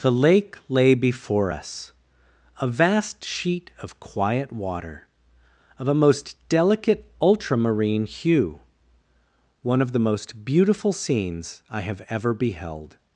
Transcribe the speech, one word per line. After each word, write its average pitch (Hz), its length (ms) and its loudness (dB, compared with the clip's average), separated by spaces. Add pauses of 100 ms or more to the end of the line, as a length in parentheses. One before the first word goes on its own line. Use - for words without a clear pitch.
The 131 100 2
lake 165 460 4 (100)
lay 131 280 6
before 117 560 0
us, - 420 -10 (680)
a 135 60 -2
vast 170 580 0
sheet 175 440 -6 (120)
of - 180 -14
quiet 113 500 -4
water, 87 580 -10 (680)
of 131 120 -4
a 147 40 2
most 147 440 2 (100)
delicate 202 560 2 (180)
ultramarine 113 840 2
hue, 117 540 0 (1000)
one 127 200 0
of 127 100 -2
the 120 80 0
most 107 460 -2
beautiful 190 480 2
scenes 90 760 -6
I 110 120 -6
have 95 300 -8
ever 113 240 -2
beheld. 82 600 -6 (180)